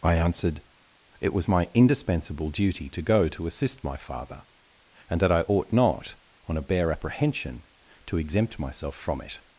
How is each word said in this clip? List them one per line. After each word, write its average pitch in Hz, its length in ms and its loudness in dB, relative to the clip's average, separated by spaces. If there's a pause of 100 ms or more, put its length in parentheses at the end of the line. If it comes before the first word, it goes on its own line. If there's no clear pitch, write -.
I 85 120 4
answered, 82 460 0 (580)
"It - 140 0
was 90 140 0
my 90 280 2
indispensable 85 760 2
duty 80 400 -2
to 87 140 -8
go 101 240 4
to - 180 -6
assist - 380 -4
my 67 140 -6
father, - 460 -12 (680)
and 85 120 0
that 90 100 4
I 85 100 6
ought 101 300 0
not, 113 440 2 (320)
on 80 100 -2
a 76 100 -4
bare 90 240 2
apprehension, - 760 -4 (400)
to - 120 -2
exempt 85 400 0
myself 69 380 -6
from 69 260 -4
it." - 200 -14 (160)